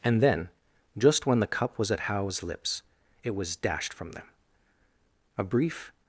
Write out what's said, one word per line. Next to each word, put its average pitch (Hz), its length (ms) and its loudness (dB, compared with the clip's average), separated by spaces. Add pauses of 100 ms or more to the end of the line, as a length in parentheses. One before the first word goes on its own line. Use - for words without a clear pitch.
And 117 180 4
then, 87 280 4 (480)
just 131 280 4
when 123 140 4
the 104 80 2
cup - 300 -4
was 107 140 0
at 104 100 -2
Howe's 98 420 -4
lips, - 380 -8 (420)
it 110 120 -4
was 87 200 -4
dashed - 380 -4
from 82 180 -12
them. - 140 -14 (1120)
A 110 60 -2
brief 123 480 -2 (160)